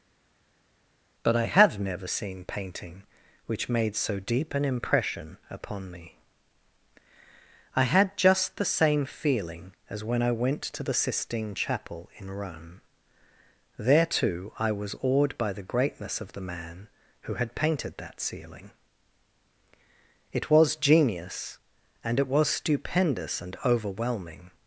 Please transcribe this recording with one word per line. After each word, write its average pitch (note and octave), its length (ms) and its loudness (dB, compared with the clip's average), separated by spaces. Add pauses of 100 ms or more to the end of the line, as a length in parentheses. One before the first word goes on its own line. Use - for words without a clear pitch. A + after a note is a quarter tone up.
(1200)
But A2+ 120 4
I A#2 100 2
have D3+ 340 6
never F#2+ 280 -2
seen F#2 360 -6
painting F#2 600 -8 (420)
which - 240 -4
made A2+ 260 2
so G2+ 240 -2
deep B2 340 -2
an C#3+ 120 0
impression A#2 720 -2 (120)
upon G2 400 -8
me., F2 240 -14 (1600)
I C3 80 4
had F#3 340 4
just - 380 4
the G3 100 -4
same D3+ 400 2
feeling F2+ 680 -2 (140)
as G#2+ 160 -6
when A#2+ 160 0
I A#2+ 120 2
went B2+ 320 0
to - 180 -10
the C#3 120 -2
Sistine A2 600 -2
Chapel - 640 -6
in F#2+ 120 -10
Rome. F2+ 540 -8 (960)
There D3 280 4
too F#2 520 -2
I A2 140 0
was G2+ 280 -4
awed C#3 380 2
by G#2+ 140 0
the G2 100 -6
greatness A#2+ 580 -2
of F#2+ 120 -8
the - 80 -8
man F2 480 -8 (340)
who A2 120 -4
had A2+ 200 -2
painted D3+ 440 -2
that - 220 -12
ceiling. F2 520 -10 (1600)
It - 180 -2
was D3+ 260 8
genius, B2 840 2 (440)
and A#2 140 0
it C#3 80 2
was C#3+ 240 2
stupendous D3 920 0
and F2+ 240 -8
overwhelming. G#2 840 -2 (180)